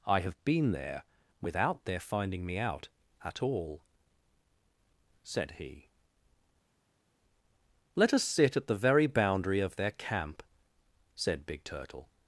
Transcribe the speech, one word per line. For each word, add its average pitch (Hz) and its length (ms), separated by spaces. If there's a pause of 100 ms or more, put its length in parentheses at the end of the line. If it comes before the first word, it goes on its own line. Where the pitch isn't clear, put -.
I 98 160
have 90 220
been 147 280
there 69 320 (380)
without 90 440
their 92 140
finding 95 460
me 90 120
out 98 320 (340)
at - 200
all," 87 400 (1400)
said - 380
he. - 300 (2000)
"Let 220 180
us 262 100
sit - 320
at - 120
the 104 140
very 143 240
boundary 98 540
of 95 160
their 101 160
camp," - 500 (760)
said 78 300
Big 78 200
Turtle. 67 420 (200)